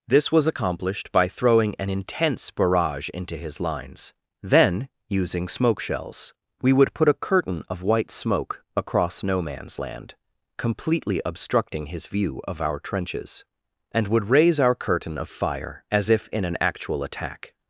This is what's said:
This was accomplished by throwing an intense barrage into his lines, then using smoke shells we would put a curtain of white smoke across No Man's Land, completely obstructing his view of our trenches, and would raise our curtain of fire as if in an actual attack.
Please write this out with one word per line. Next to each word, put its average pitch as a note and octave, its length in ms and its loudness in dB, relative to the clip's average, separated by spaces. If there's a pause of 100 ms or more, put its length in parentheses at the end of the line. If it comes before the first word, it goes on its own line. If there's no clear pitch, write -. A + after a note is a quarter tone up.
This C#3 240 4
was D3+ 160 4
accomplished F#2+ 640 -2
by F#2 160 6
throwing A2+ 480 4
an G2 160 -4
intense G2 600 -2
barrage F2 580 2
into F2 280 -6
his D2+ 220 -8
lines, E2 540 -6 (280)
then G#2+ 480 2 (180)
using F2+ 400 0
smoke A#2 340 0
shells - 520 -6 (280)
we C3 120 4
would C3+ 200 6
put D#3 140 2
a C#3+ 60 4
curtain - 560 -2
of F2+ 140 -6
white A2 280 0
smoke - 540 -2 (100)
across F#2+ 480 0
No F#2+ 180 0
Man's D2 380 -6
Land, A#1 380 -8 (420)
completely A#2 680 0
obstructing E2 640 -2
his D#2+ 200 -8
view F2+ 400 -2
of D#2+ 160 -4
our D2+ 160 -2
trenches, - 680 -6 (460)
and A2 160 0
would G#2+ 240 0
raise D#3 280 6
our B2+ 140 4
curtain E2 460 -2
of D#2 100 -6
fire C#2+ 640 -6
as G#2 160 2
if A2 220 2
in G2+ 160 -2
an F2 160 -2
actual D#2+ 420 -2
attack. - 520 -10 (140)